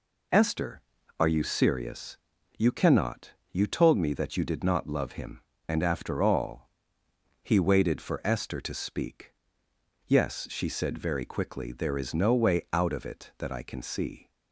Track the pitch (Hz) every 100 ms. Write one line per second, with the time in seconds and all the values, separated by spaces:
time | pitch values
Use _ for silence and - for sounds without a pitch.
0 | _ _ _ 190 220 - 127 - _ _
1 | _ - 82 78 73 - 110 65 58 57
2 | - - _ _ _ _ 117 - 180 120
3 | 62 - - _ _ 87 101 - 170 117
4 | 76 71 71 - 78 78 92 90 78 73
5 | 65 - 58 57 _ _ - 80 87 85
6 | - 73 104 82 55 57 _ _ _ _
7 | _ _ _ _ - 104 87 98 85 76
8 | - 76 98 110 - 71 73 73 - -
9 | 60 _ - _ _ _ _ _ _ _
10 | _ 135 73 - - - 85 - 73 60
11 | 85 71 - - 92 - 62 64 78 69
12 | 67 80 101 123 110 87 - 85 87 71
13 | 60 55 - _ 69 62 - 65 - -
14 | 71 50 _ _ _